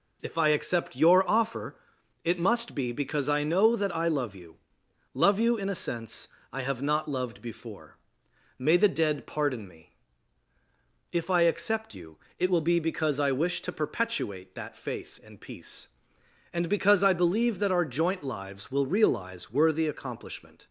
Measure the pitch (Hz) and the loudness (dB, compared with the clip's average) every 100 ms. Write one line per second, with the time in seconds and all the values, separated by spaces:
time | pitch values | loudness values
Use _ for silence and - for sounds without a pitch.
0 | _ _ 123 165 156 147 - 180 170 127 | _ _ -6 0 2 2 2 0 -2 4
1 | 160 180 185 214 220 110 113 - _ _ | 6 6 6 0 0 -4 -8 -12 _ _
2 | _ _ 165 180 175 233 - 139 123 123 | _ _ -4 2 2 2 0 -2 -2 -2
3 | 139 151 135 147 151 175 220 233 196 165 | -2 -2 0 0 0 4 4 4 -2 0
4 | 170 147 117 95 85 - _ _ _ _ | 0 0 -2 -8 -14 -18 _ _ _ _
5 | _ 127 175 196 233 226 196 190 - 117 | _ 2 2 4 2 2 -2 -2 -2 -4
6 | 113 - - _ _ 127 131 123 139 151 | -6 -8 -8 _ _ -6 -2 -2 0 0
7 | 151 135 127 107 117 - 117 98 76 - | 0 -2 -4 -6 -10 -8 -10 -10 -14 -20
8 | _ _ _ _ _ _ 131 175 196 156 | _ _ _ _ _ _ 2 4 4 2
9 | 156 147 - 156 147 120 95 82 - _ | 0 0 -4 -2 -2 -2 -8 -16 -20 _
10 | _ _ _ _ _ _ _ _ _ _ | _ _ _ _ _ _ _ _ _ _
11 | _ 170 165 175 170 156 - - - 95 | _ -4 0 4 4 2 -2 -2 -4 -12
12 | 82 78 _ _ 185 175 156 170 156 - | -12 -14 _ _ 2 2 2 0 0 -2
13 | 156 139 143 135 175 - - - 151 - | -2 0 0 0 0 -2 -6 -4 -4 -2
14 | 226 - 113 95 95 - 110 - - 117 | -2 -2 -4 -6 -10 -10 -10 -8 -6 -6
15 | 90 - 110 107 - 101 - - - _ | -8 -18 -18 -14 -12 -10 -8 -10 -12 _
16 | _ _ _ _ _ 175 170 202 196 196 | _ _ _ _ _ -4 0 2 4 6
17 | 196 170 170 208 240 185 196 180 160 123 | 4 4 2 4 0 0 0 2 0 0
18 | 170 190 143 104 95 98 - 135 135 196 | 0 0 -6 -6 -8 -10 -4 -2 2 4
19 | 202 110 92 92 - 123 160 151 156 - | 4 2 -4 -10 -4 2 2 2 -4 -4
20 | 131 120 98 - 80 82 - | -8 -8 -10 -10 -12 -20 -20